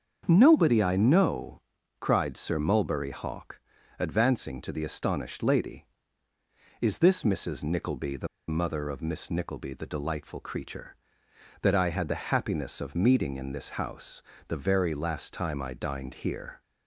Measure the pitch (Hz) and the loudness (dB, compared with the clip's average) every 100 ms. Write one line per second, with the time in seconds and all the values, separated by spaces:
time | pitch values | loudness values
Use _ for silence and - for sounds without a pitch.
0 | _ _ - 170 277 311 165 113 92 95 | _ _ 4 8 10 8 6 6 4 4
1 | 113 175 151 67 65 76 _ _ _ _ | 6 6 4 0 -8 -14 _ _ _ _
2 | - 110 76 69 - 78 78 107 80 73 | 0 2 0 -6 -2 0 2 2 2 -2
3 | 69 - 71 53 - - _ _ _ - | -4 -6 -8 -8 -14 -20 _ _ _ -6
4 | 85 104 120 123 - 65 - 78 76 - | -2 2 2 2 -4 -8 -6 -4 -6 -4
5 | 90 85 62 - 113 139 57 64 _ _ | -2 -2 -4 -4 0 0 -2 -12 _ _
6 | _ _ _ _ _ _ _ _ 117 - | _ _ _ _ _ _ _ _ -2 4
7 | 175 180 113 95 87 71 76 87 - 69 | 2 4 0 0 -2 -4 -2 -2 -2 -4
8 | 73 67 80 _ - 80 85 78 73 69 | -4 -6 -8 _ -4 -2 -2 -2 -4 -4
9 | 80 78 - 85 - 67 71 67 82 76 | -4 -6 -4 -4 -4 -8 -8 -8 -8 -4
10 | 73 78 - 73 - - 69 - - - | -4 -6 -8 -12 -8 -8 -8 -12 -14 -20
11 | _ _ _ _ - - 104 92 90 85 | _ _ _ _ -20 0 2 2 2 0
12 | 80 82 - 127 113 82 67 - 67 85 | -2 -4 -2 -2 0 -4 -4 -6 -6 2
13 | 107 131 73 67 67 69 - - 65 53 | 4 4 0 -4 -6 -6 -8 -8 -8 -8
14 | - - _ - - 76 78 95 87 73 | -16 -16 _ -20 -8 -4 0 2 2 0
15 | 82 78 - - 85 73 65 62 78 67 | -4 -4 -8 -6 -4 -2 -6 -6 -6 -4
16 | 65 - 90 58 50 - _ _ | -8 -6 -6 -6 -10 -16 _ _